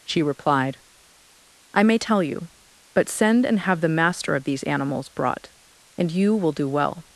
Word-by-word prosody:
She 170 - -1
replied, 140 -2 0 0.9
"I 200 - +5
may 225 +1 +6
tell 215 -3 +1
you, 170 +2 -5 0.4
but - - +2
send 230 +3 +3
and 225 -7 +1
have 185 -2 0
the 170 - +2
master 165 -1 +1
of 140 - -3
these 135 -1 -4
animals 135 -1 -3
brought, - - -4 0.5
and 175 -2 -1
you 200 +5 +2
will 170 -8 +1
do 145 -1 -3
well." 145 +4 -2
165 Hz, 175 wpm, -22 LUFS, 140-200 Hz, 0.9 s, may